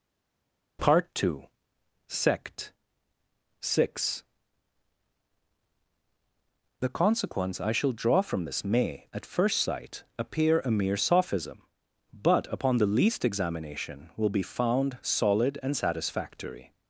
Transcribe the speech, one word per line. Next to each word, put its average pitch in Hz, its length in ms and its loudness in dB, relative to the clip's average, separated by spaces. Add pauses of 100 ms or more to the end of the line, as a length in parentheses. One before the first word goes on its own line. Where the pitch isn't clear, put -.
(800)
Part 165 340 4
two, 78 300 0 (640)
Sect. - 640 -2 (880)
Six. - 640 -2 (2500)
The 127 80 0
consequence 131 720 0
I 101 120 0
shall 131 200 0
draw 120 300 2
from 92 240 -2
this - 200 -6
may, 98 480 0
at - 140 -8
first - 340 0
sight, - 440 -6 (160)
appear 156 400 0
a 127 100 -4
mere 101 260 2
sophism; 98 680 0 (500)
but 151 380 2
upon 123 260 2
the 110 80 4
least 127 380 2
examination 82 920 -4
will 107 140 2
be 98 140 0
found 123 560 -2
solid 113 640 0
and 135 140 -4
satisfactory. 80 960 -6 (160)